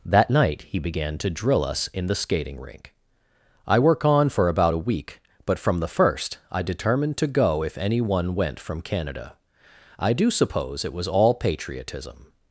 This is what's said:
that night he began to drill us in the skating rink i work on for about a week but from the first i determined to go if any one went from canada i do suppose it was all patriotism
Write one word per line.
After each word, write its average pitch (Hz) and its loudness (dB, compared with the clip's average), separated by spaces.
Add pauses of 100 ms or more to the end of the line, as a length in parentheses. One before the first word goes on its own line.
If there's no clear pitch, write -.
that 98 4
night 120 2
he - -6
began 78 -4
to 101 -2
drill 101 0
us 69 -4
in 90 -4
the 98 0
skating 71 -4
rink - -18 (720)
i 107 4
work 156 4
on 143 6
for 92 2
about 85 4
a 82 0
week 92 -4 (260)
but 95 0
from 90 0
the 82 -2
first - 0 (120)
i 92 -2
determined 131 -2
to 156 0
go 95 2
if 78 -6
any 107 0
one 90 0
went 82 -2
from 82 -8
canada 69 -6 (600)
i 104 0
do 202 2
suppose 71 -2
it 76 -6
was 90 -6
all 107 4
patriotism 69 -6 (240)